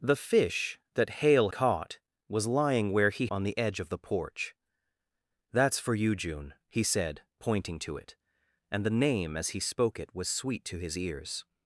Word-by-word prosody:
The 145 +3 +5
fish - - +2 0.2
that - - 0
Hale 145 -8 +7
caught - - 0 0.3
was 110 +2 0
lying 125 -5 +3
where 105 +1 +5
he 120 +5 -2
on 100 -1 -2
the 100 - -3
edge 110 -4 0
of 90 -5 -7
the - - -6
porch. - - -4 1.0
"That's 135 +3 +4
for 120 - 0
you, 110 -1 +2
June," 75 -5 -7
he 115 - 0
said, 85 -8 +1 0.2
pointing 95 -7 -2
to - - -6
it, - - -16 0.5
and 100 +1 -2
the 110 +2 +2
name 100 - +1
as 80 - -1
he 100 - -6
spoke 115 +1 +1
it - - -10
was 90 +1 -6
sweet 130 +1 -2
to 90 - -7
his 85 0 -5
ears. 90 -1 -5
105 Hz, 185 wpm, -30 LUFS, 90-120 Hz, 1.0 s, Hale